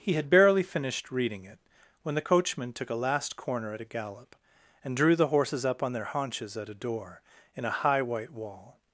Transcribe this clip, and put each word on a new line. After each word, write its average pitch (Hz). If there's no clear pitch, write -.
He 196
had 151
barely 190
finished 139
reading 110
it 101
when 151
the 151
coachman 147
took 123
a 120
last 127
corner 113
at 110
a -
gallop 107
and 131
drew 156
the 160
horses 135
up 127
on 127
their 110
haunches 120
at 104
a 104
door 101
in 127
a 113
high 139
white 117
wall. 107